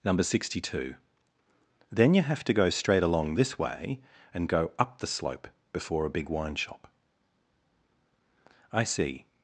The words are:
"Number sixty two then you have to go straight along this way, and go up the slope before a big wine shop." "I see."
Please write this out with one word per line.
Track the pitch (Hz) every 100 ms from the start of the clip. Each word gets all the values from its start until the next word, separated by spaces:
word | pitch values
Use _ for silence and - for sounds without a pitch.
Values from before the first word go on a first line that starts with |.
"Number | 101 92
sixty | 90 113 - -
two | - 76 65 65 _ _ _ _ _ _ _ _ _
then | 120 135
you | 190
have | 143 -
to | -
go | 107 90
straight | - - 95
along | 85 85 78
this | 82 131 -
way, | 76 - - 131 _ - -
and | 87 85
go | 85 82 -
up | 123 -
the | -
slope | - 71 65 - _ _
before | 87 - 80 78
a | 85
big | 73
wine | 78 78 73
shop." | - - - _ _ _ _ _ _ _ _ _ _ _ _ _ _ _ - _ _
"I | 110
see." | 113 - 73 65 _ _